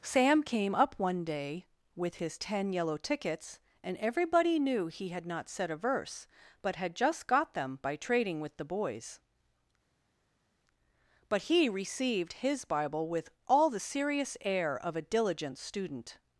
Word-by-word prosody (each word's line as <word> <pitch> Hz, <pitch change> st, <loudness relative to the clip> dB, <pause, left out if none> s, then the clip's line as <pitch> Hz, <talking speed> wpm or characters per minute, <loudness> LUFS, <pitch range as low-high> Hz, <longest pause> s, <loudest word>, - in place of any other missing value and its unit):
Sam 280 Hz, +3 st, +6 dB
came 210 Hz, -8 st, 0 dB
up 265 Hz, +4 st, +4 dB
one 180 Hz, -3 st, 0 dB
day 155 Hz, +2 st, -5 dB, 0.3 s
with 175 Hz, 0 st, -3 dB
his 165 Hz, -3 st, -5 dB
ten 195 Hz, -1 st, -2 dB
yellow 165 Hz, -4 st, 0 dB
tickets, 165 Hz, -, -4 dB, 0.2 s
and 185 Hz, -, -5 dB
everybody 335 Hz, +8 st, +3 dB
knew 260 Hz, -, +1 dB
he 185 Hz, +4 st, -8 dB
had 175 Hz, -1 st, -7 dB
not 170 Hz, -1 st, -6 dB
said 185 Hz, -3 st, -4 dB
a 160 Hz, -, -3 dB
verse, 245 Hz, -, -2 dB, 0.3 s
but 195 Hz, -2 st, -1 dB
had 175 Hz, -1 st, -4 dB
just 280 Hz, -, +1 dB
got 285 Hz, +5 st, +4 dB
them 130 Hz, 0 st, -4 dB
by 135 Hz, +2 st, -2 dB
trading 190 Hz, -2 st, +1 dB
with 150 Hz, -, -9 dB
the 155 Hz, -, -7 dB
boys. 190 Hz, +7 st, -5 dB, 2.1 s
But 210 Hz, -2 st, +1 dB
he 325 Hz, -2 st, +6 dB
received 195 Hz, -1 st, -1 dB
his 270 Hz, +1 st, -1 dB
Bible 155 Hz, +2 st, -1 dB
with 165 Hz, -1 st, -3 dB, 0.2 s
all 295 Hz, +5 st, +8 dB
the 200 Hz, -, -4 dB
serious 285 Hz, +3 st, -1 dB
air 185 Hz, -7 st, 0 dB
of 170 Hz, -1 st, -5 dB
a 165 Hz, -, -2 dB
diligent 160 Hz, -, 0 dB
student!" 140 Hz, -, -8 dB
190 Hz, 155 wpm, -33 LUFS, 165-255 Hz, 2.1 s, all